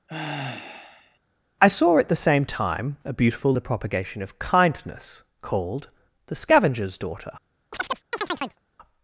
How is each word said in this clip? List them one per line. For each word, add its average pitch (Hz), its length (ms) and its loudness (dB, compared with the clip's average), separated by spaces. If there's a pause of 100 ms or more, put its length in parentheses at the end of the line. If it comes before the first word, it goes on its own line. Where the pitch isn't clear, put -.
(1600)
I 196 60 8
saw 320 300 4
at - 100 4
the 165 80 2
same 143 300 4
time 110 580 -4
a 139 80 -10
beautiful 123 420 2
the 123 80 0
propagation 101 600 -4
of - 180 -12
kindness, - 840 0 (160)
called 101 480 -4 (380)
"The 156 100 -8
Scavenger's 123 640 2
Daughter." - 340 -8 (1700)